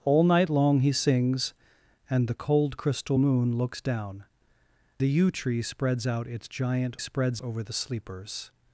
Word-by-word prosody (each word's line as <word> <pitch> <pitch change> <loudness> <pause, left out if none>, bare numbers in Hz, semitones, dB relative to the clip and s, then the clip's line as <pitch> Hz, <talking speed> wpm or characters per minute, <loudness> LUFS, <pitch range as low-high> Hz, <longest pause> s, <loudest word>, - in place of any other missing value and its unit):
All 145 +3 +5
night 175 +1 +5
long 145 -1 +4
he 140 +2 +4
sings, 130 -2 +2 0.6
and 125 -2 +2
the 120 - -2
cold 150 +2 +1
crystal 135 -1 0
moon 125 -3 +3
looks 125 +1 -3
down, 105 -6 -5 0.8
the 135 0 +2
yew 180 +6 +4
tree 120 -7 -3
spreads 125 +1 -2
out 120 0 -2
its 120 -3 -10
giant 125 -1 -3
spreads 130 -4 -3
over 115 -3 -6
the 115 - -12
sleepers." 105 -4 -6
125 Hz, 160 wpm, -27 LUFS, 120-140 Hz, 0.8 s, All